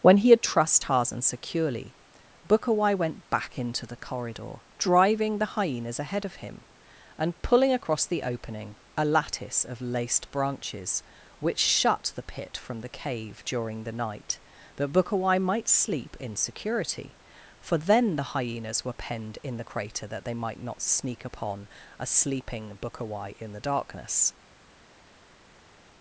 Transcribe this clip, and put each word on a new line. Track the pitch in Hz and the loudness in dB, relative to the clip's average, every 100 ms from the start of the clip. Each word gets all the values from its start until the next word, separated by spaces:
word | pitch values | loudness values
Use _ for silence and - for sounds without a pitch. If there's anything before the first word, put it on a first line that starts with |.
When | 180 202 | 10 10
he | 233 | 10
had | 233 | 8
trussed | - - 156 - | 8 2 4 2
Tarzan | - 131 120 113 | 4 2 2 0
securely, | - 120 - 165 160 117 - - - - - - - | -2 -4 -4 0 0 -2 -8 -18 -20 -20 -20 -20 2
Bukawai | 220 - 214 208 | 2 4 2 4
went | 196 165 151 - | 2 0 -2 -4
back | 113 - - | -4 -2 -4
into | 120 113 | -4 -4
the | 113 117 | -8 -12
corridor, | - 127 117 110 110 - - - | -8 -6 -6 -8 -10 -12 -16 -2
driving | 196 175 196 220 214 208 | 6 6 6 4 0 0
the | 208 - | -2 0
hyenas | 185 123 117 120 | -2 -2 -4 -6
ahead | 147 196 | -4 -4
of | 196 - | -4 -10
him, | 104 - - - - - - - | -14 -14 -20 -20 -20 -20 -20 -4
and | 165 - | -2 -2
pulling | - 247 269 | 4 6 6
across | 254 - 156 | 2 0 -2
the | - 170 | 0 -2
opening | 123 123 - 110 104 104 - - | -2 -6 -8 -8 -10 -14 -10 -2
a | |
lattice | 151 156 147 - - - | 2 2 2 -8 -4 -4
of | - 120 | -4 -6
laced | 123 120 120 - - | -2 -2 0 -4 -2
branches, | 139 139 139 - 104 92 - - - - - | -2 -2 -2 -8 -8 -6 -6 -8 -20 -20 -4
which | 156 - | -2 0
shut | - - 247 - - | 2 4 2 2 -4
the | - | -8
pit | - - - - | -10 -10 -10 -12
from | - 113 | -8 -8
the | 117 | -8
cave | - 147 120 110 - | -8 -6 -6 -8 -10
during | - 123 113 110 | -4 -2 -2 -6
the | 110 | -6
night | 113 113 107 - - - - - - | -4 -4 -6 -6 -8 -8 -20 -18 -4
that | 143 | 2
Bukawai | 170 180 196 185 185 | 4 4 0 4 4
might | 185 220 - | 2 0 2
sleep | - - 156 - - | 2 2 -2 -4 -10
in | 123 104 | -8 -4
security, | - - 208 233 - - - - - - - - | -6 -4 -4 -2 -2 -6 -10 -18 -20 -20 -20 -20
for | - 160 | -2 0
then | 165 220 233 | 6 6 6
the | 160 131 | 0 -2
hyenas | 139 123 117 110 113 | -2 -2 -4 -4 -4
were | 127 | -4
penned | - - 117 110 107 | -8 -6 -6 -6 -8
in | 139 117 | -8 -8
the | |
crater | 117 113 107 - 107 | -6 -6 -6 -8 -8
that | 104 | -8
they | 120 | -6
might | 117 113 - | -4 -6 -6
not | 120 - | -10 -6
sneak | - - 131 120 | -2 -2 -2 -8
upon | 127 - 107 101 101 - - - | -10 -8 -6 -6 -10 -20 -20 -10
a | 127 | -2
sleeping | - 139 135 - 113 107 98 | 0 0 -2 -4 -8 -10 -10
Bukawai | 117 - 113 104 101 - | -10 -8 -8 -6 -8 -12
in | 110 | -12
the | 104 | -8
darkness. | 143 139 - - 62 - - - - - - - - - - - - - - - - - - - | -4 -4 -4 -12 -6 0 0 -2 -20 -20 -20 -20 -20 -20 -20 -20 -20 -20 -20 -20 -20 -20 -20 -20